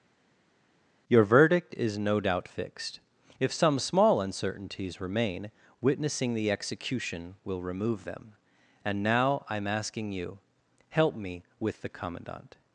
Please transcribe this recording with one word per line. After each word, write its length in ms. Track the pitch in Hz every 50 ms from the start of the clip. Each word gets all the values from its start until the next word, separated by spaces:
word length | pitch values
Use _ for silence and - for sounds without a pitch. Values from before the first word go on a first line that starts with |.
| _ _ _ _ _ _ _ _ _ _ _ _ _ _ _ _ _ _ _ _ _ _
Your 140 | 120 117
verdict 500 | 107 98 113 131 156 156 180 175 - _ - -
is 200 | 120 110 101 104
no 200 | 104 104 104 104
doubt 300 | 95 98 90 90 - -
fixed. 500 | - - 90 92 _ - - - - - _ _ _ _ _ _ - _
If 140 | - 131
some 260 | - - 180 160 143 127
small 420 | - - - 185 208 220 185 110
uncertainties 800 | 98 98 95 - - 95 - - 98 92 - - 98 92 82 -
remain, 500 | 92 92 95 113 120 104 87 92 101 107 _ _ _ _ _ _
witnessing 540 | 117 131 147 - 147 143 - - 135 120 117
the 160 | 110 107 104
execution 880 | 101 - - - 107 - - - 131 117 - - - 85 85 87 95 _ _
will 180 | 98 95 90
remove 420 | 90 90 90 95 104 117 113 95 95
them. 280 | 87 - - - 110 104 _ _ _ _ _ _ _ _ _ _
And 200 | 104 101 101 101
now 400 | 107 113 120 127 135 139 - - -
I'm 200 | 107 104 101 101
asking 420 | 104 110 107 - - 117 110 104
you, 280 | 98 92 87 95 101 104 _ _ _ _ _ _ _ _ _ _
help 260 | - 156 160 151 -
me 300 | 117 101 92 90 - - _ _ _
with 200 | 113 107 - -
the 100 | - 101
Commandant!" 680 | - - 101 87 85 - - - - 80 - - - _ _ _